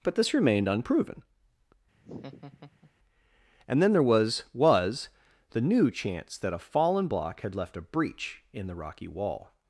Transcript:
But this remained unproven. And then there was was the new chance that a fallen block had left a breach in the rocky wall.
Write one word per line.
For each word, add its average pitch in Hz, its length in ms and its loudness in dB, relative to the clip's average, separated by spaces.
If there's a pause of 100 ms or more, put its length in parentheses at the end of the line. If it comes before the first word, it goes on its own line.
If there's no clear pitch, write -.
But 170 120 -2
this - 180 2
remained 107 340 4
unproven. 117 560 -2 (2500)
And 139 160 2
then 208 100 4
there 175 100 6
was 110 500 4
was 117 560 2 (420)
the 113 100 -2
new 180 300 4
chance - 460 -8
that 92 160 -4
a 85 60 -8
fallen 175 500 -2
block 90 320 -4
had 98 140 -8
left 92 220 -8
a 85 40 -10
breach - 640 -6 (100)
in 98 140 -10
the 90 80 -10
rocky 80 340 -12
wall. 80 440 -8 (160)